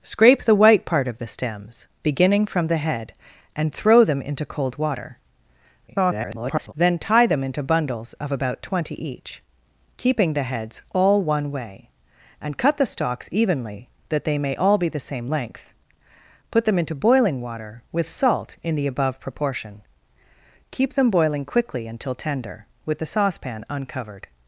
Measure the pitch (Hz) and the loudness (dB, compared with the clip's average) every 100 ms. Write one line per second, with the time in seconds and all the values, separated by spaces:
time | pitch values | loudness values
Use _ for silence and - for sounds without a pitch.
0 | - - 226 262 - 208 214 220 - 160 | -6 6 6 8 4 6 6 6 2 0
1 | 127 110 113 - 120 104 107 - - _ | 0 -6 -6 -4 -4 -8 -12 -12 -14 _
2 | 156 139 180 202 208 185 160 160 156 120 | -4 2 4 4 0 0 0 0 0 -4
3 | 113 _ - - _ - 156 - 208 233 | -8 _ -20 -20 _ -2 -2 0 6 6
4 | 175 139 139 139 151 - 131 135 156 127 | 6 2 -2 -6 -6 -2 -4 -2 -4 -4
5 | 107 - _ _ _ _ _ _ - - | -10 -18 _ _ _ _ _ _ -8 0
6 | 185 107 - 104 123 - - 147 175 175 | 0 0 -6 -6 -4 -2 -4 0 2 2
7 | - 233 240 143 135 139 135 165 147 117 | 2 2 4 2 -2 -4 0 0 0 -4
8 | 113 - 139 135 131 - - 185 156 - | -6 -8 -6 -2 -2 -4 -4 -4 -4 -6
9 | 143 127 - - _ _ _ _ _ - | -8 -8 -14 -16 _ _ _ _ _ -4
10 | 247 254 170 147 123 123 110 - _ 180 | 0 2 0 0 -2 -4 -6 -10 _ 2
11 | 190 202 160 151 147 139 113 98 - _ | 4 4 2 0 -2 -6 -8 -14 -20 _
12 | _ _ _ _ 143 143 254 302 262 - | _ _ _ _ -8 0 0 2 -2 0
13 | 135 123 - 208 220 143 113 104 123 _ | -2 -2 -4 0 2 0 -2 -10 -16 _
14 | _ 151 151 147 143 - 196 202 175 147 | _ -2 0 -2 -2 0 2 2 0 -2
15 | - 131 120 147 117 - - _ _ _ | -4 -4 -4 -4 -4 -12 -20 _ _ _
16 | _ _ _ _ _ 220 226 185 156 143 | _ _ _ _ _ 0 2 0 0 0
17 | 214 262 220 135 120 113 107 113 _ 165 | 4 4 4 0 -6 -10 -12 -16 _ -4
18 | 160 - 262 131 110 - 165 156 143 127 | -2 0 2 2 -4 -8 -4 -2 -2 0
19 | 135 - - - 143 127 107 104 _ _ | -2 -2 -12 -4 -4 -4 -10 -16 _ _
20 | _ _ _ _ _ _ _ - 262 - | _ _ _ _ _ _ _ -2 -2 2
21 | 247 185 156 147 135 240 240 131 113 113 | 4 4 2 0 0 -2 0 -6 -6 -6
22 | 139 127 156 139 113 92 - _ - 151 | -6 -4 -2 -4 -6 -12 -18 _ -6 -2
23 | 156 214 202 - 135 110 - 143 131 135 | -2 0 0 -2 -8 -10 -8 -6 -6 -8
24 | 107 98 - _ | -8 -12 -18 _